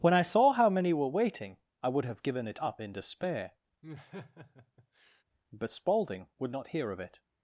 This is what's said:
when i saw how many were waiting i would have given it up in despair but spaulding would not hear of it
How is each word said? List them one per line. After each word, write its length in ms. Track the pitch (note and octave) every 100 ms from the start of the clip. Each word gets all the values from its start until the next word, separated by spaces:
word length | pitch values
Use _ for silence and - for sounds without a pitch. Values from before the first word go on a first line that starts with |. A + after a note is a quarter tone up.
when 140 | F3
i 80 | F3+
saw 300 | E3+ G#3+ C#4
how 140 | A#3+ A3+
many 260 | F#3 F3+
were 260 | D#3+ C3+ E3+
waiting 380 | A#3 - G2 - _ _
i 60 | B2+
would 160 | C3+
have 180 | B2+ G#2+
given 240 | - B2+ A2+
it 120 | -
up 220 | G#2+ -
in 120 | G#2
despair 600 | G2+ - - F#3 C3+ F#2 _ _ _ D#3+ D3 - G3 - - - C3 _ _ _ _ _ _ _ _ _
but 160 | G#2+ A2
spaulding 580 | - - G#3+ E3 F#2+ F#2 _
would 120 | C3
not 180 | C3+ A#2+
hear 200 | D#3+ A#2
of 100 | F#2
it 200 | F2+ - _ _